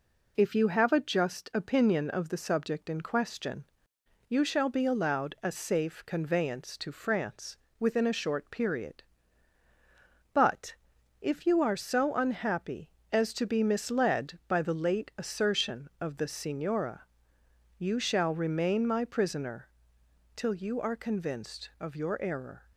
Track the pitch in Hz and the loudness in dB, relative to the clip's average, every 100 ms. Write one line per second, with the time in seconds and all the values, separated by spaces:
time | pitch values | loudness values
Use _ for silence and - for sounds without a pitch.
0 | _ _ _ - 202 220 220 170 233 302 | _ _ _ 2 4 4 2 4 4 4
1 | - 196 180 - - 214 - 269 233 165 | 4 2 2 -2 -6 -6 2 4 6 4
2 | 147 - 160 180 - 160 147 156 - 160 | 2 -2 -2 -6 0 -2 0 -6 -4 -6
3 | - 233 233 - 135 127 - _ _ _ | 0 0 0 -6 -8 -8 -14 _ _ _
4 | _ _ _ 254 294 302 269 262 262 247 | _ _ _ 0 2 2 0 2 2 2
5 | 160 139 143 - 180 - - 170 160 - | 2 0 -2 -4 -6 -6 0 0 0 -6
6 | - 170 156 175 147 123 - - - - | -6 -4 0 0 0 -4 -10 -10 -10 -8
7 | - 208 120 - - - _ _ 226 233 | -2 0 -2 -8 -16 -16 _ _ 0 2
8 | 233 226 160 147 _ - 226 143 78 - | 0 0 -2 -2 _ -4 -2 -2 -6 -12
9 | _ _ _ _ _ _ _ _ _ _ | _ _ _ _ _ _ _ _ _ _
10 | _ _ _ 285 233 - - - _ _ | _ _ _ 4 4 4 -16 -18 _ _
11 | _ _ - 294 339 339 262 196 - 254 | _ _ -4 0 2 4 2 0 0 0
12 | 285 - 262 208 226 175 - 127 - _ | 2 2 0 0 -2 -2 -4 -10 -12 _
13 | _ 220 220 - 226 226 214 208 - 240 | _ 0 2 -2 0 2 2 2 0 2
14 | 247 127 135 175 _ 180 165 160 170 202 | 4 2 -2 -12 _ 0 2 0 0 0
15 | - - - - 208 202 - 123 143 _ | -4 -10 -10 0 2 2 -2 -6 -14 _
16 | 165 139 147 - 156 143 165 220 131 - | -6 -4 -6 -4 -6 -2 -2 -2 -2 -8
17 | - _ _ _ _ _ _ _ 180 233 | -20 _ _ _ _ _ _ _ -2 0
18 | - 202 170 160 160 160 175 208 233 226 | 2 2 2 2 0 2 2 2 2 0
19 | 240 - 185 147 131 117 - _ _ _ | 0 0 0 0 -6 -8 -14 _ _ _
20 | _ _ _ - 240 185 190 247 220 233 | _ _ _ -6 -4 -4 -4 -4 -4 -4
21 | 240 208 165 123 113 - - _ 165 147 | -2 -2 -2 -4 -8 -14 -16 _ -10 -4
22 | 156 208 196 143 127 123 _ | -4 -2 -2 -4 -8 -16 _